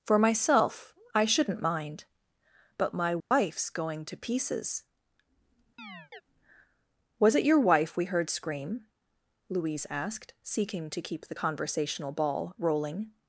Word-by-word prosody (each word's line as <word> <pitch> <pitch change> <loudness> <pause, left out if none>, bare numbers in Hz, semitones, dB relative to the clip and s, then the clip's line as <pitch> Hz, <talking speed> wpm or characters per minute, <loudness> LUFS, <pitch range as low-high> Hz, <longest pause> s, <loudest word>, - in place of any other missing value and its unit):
"For 215 - +5
myself 225 +6 +4 0.2
I 215 - +4
shouldn't 220 - +2
mind, 160 0 -3 0.7
but - - -1
my 170 -1 -1
wife's 180 - +1
going 160 -2 -6
to - - -10
pieces." 255 +3 -1 2.3
"Was 215 0 +6
it - - +3
your 310 0 +7
wife 165 - +4
we 175 - 0
heard 175 -3 -1
scream?" 160 - -2 0.6
Louise 160 -6 -3
asked, 200 +9 -6
seeking 195 -8 -1
to 175 - -5
keep 165 -1 -9
the - - -8
conversational 155 -2 -3
ball 155 +3 -3
rolling. 165 +6 -2
170 Hz, 120 wpm, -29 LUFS, 155-215 Hz, 2.3 s, your